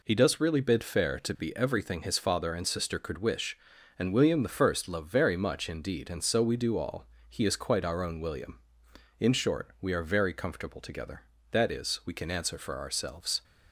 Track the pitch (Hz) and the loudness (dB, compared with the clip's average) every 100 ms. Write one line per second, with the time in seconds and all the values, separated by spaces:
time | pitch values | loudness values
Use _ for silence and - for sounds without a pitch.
0 | - 107 120 - 156 147 135 117 - 104 | 0 6 6 6 2 2 4 2 4 2
1 | 80 65 - 85 151 - 131 117 - 87 | 2 -2 -4 -4 -4 0 0 0 -2 -6
2 | 95 - 95 90 85 85 87 - - 90 | -2 -2 0 0 0 -4 -4 -4 -4 -4
3 | - 90 110 - - - - - - - | -6 -2 -2 -2 -6 -8 -18 -20 -20 -4
4 | 92 104 151 165 101 - 127 - - 85 | 0 6 6 6 0 2 2 2 -4 -8
5 | 82 120 147 87 98 73 - 80 92 87 | 0 2 4 2 -2 -2 -6 -6 -4 -6
6 | - 85 - 117 117 120 120 101 69 - | -6 -4 0 2 2 2 2 0 -2 -6
7 | - - - - 101 - - 107 85 85 | -14 -20 -14 0 0 0 0 2 2 -2
8 | 90 82 80 76 - - _ _ - - | -2 -2 -4 -4 -8 -14 _ _ -20 -20
9 | - _ 110 131 - - - - 95 87 | -20 _ 2 4 0 -2 -6 -6 -2 -2
10 | 80 101 95 - 90 - 76 - - 76 | 2 2 2 0 -8 -6 -10 -10 -12 -10
11 | - - _ _ _ 113 113 67 - - | -10 -12 _ _ _ 0 0 -2 -4 -4
12 | - 80 82 87 82 82 - 67 69 - | -6 -6 -4 -2 -4 -6 -8 -6 -4 -4
13 | 71 80 - - _ _ _ | -6 -8 -4 -4 _ _ _